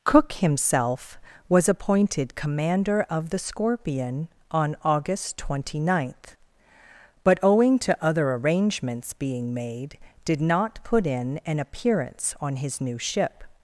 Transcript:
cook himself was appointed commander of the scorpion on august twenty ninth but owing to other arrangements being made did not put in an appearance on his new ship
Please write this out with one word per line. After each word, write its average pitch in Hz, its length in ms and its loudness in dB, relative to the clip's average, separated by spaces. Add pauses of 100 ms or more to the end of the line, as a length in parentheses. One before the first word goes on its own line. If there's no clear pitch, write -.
cook 302 300 6
himself 135 840 0 (280)
was 180 220 4
appointed 196 640 0
commander 180 720 0
of 160 220 -4
the 190 80 -2
scorpion 156 920 -4 (200)
on 156 340 -2
august 156 540 -2
twenty 143 480 -4
ninth 160 480 -2 (920)
but 185 200 4
owing 233 340 6
to 196 260 0
other 156 300 2
arrangements 135 800 0
being 123 400 -4
made 120 460 -8 (260)
did 151 160 0
not 170 420 0
put 226 220 2
in 127 400 -4
an 156 140 -2
appearance - 800 -2
on 139 160 -4
his 131 240 -6
new 123 180 -4
ship - 460 -4 (200)